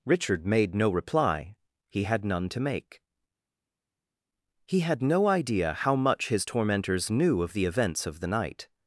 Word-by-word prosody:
Richard 105 - +1
made 105 -2 +3
no 105 +1 +3
reply; 90 - 0 0.3
he 100 0 -3
had 110 0 -1
none 90 -2 -2
to 120 - -6
make. 135 0 -5 1.6
He 190 - +1
had 160 -6 -1
no 175 +9 +4
idea 120 - +1
how 135 - +1
much 135 +1 +1
his 105 -5 +1
tormentors 100 -6 -1
knew 125 - +3
of 85 0 -4
the 100 -3 0
events 85 -2 0
of 80 -2 -8
the - - -5
night. - - -4
105 Hz, 160 wpm, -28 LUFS, 90-135 Hz, 1.6 s, no